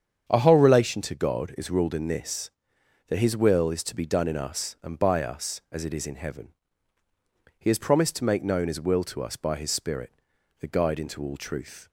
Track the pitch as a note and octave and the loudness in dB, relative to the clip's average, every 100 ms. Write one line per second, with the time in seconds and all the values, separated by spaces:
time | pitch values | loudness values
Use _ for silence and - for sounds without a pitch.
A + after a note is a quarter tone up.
0 | _ _ _ A#2 D3 D#3+ C#3 B2 A#2 G#2 | _ _ _ 4 6 8 8 8 4 -6
1 | - - D#2 A#1+ D2+ - D#2 F2+ E2+ D#2+ | -8 -4 -2 -2 -6 -8 -2 0 0 -2
2 | D#2+ D#2 - - - _ _ _ _ _ | -4 -4 -6 -10 -10 _ _ _ _ _
3 | _ F2 A#2 A2 A2 F2+ E2 E2 - - | _ 0 0 4 4 4 2 -2 -6 -8
4 | E2 F2+ E2 D#2 C#2 - - - E2 E2 | -2 0 0 -2 -6 -8 -10 -10 -12 0
5 | G2 E2+ B1+ C2 - - _ D#2 D#2+ D2+ | 2 2 -2 -8 -10 -10 _ -8 -6 -6
6 | D2+ C#2 D#2 - - _ _ _ _ _ | -8 -8 -10 -10 -18 _ _ _ _ _
7 | _ _ _ _ _ _ A2+ A2 - D3 | _ _ _ _ _ _ 0 0 2 2
8 | E3 - A#2+ G#2 G2 F#2 E2+ D2 E2 F2+ | 2 -2 0 0 0 0 -2 -2 0 0
9 | F2 - A#1+ - D#2 D2+ D2+ - - C#2 | -2 -8 -8 -6 -6 -4 -6 -6 -6 -8
10 | B1 _ _ _ _ _ D2+ F#2 E2 D#2 | -10 _ _ _ _ _ -4 0 0 0
11 | D2+ - C#2+ C#2 - C#2+ - - - | -8 -8 -10 -10 -8 -8 -10 -20 -20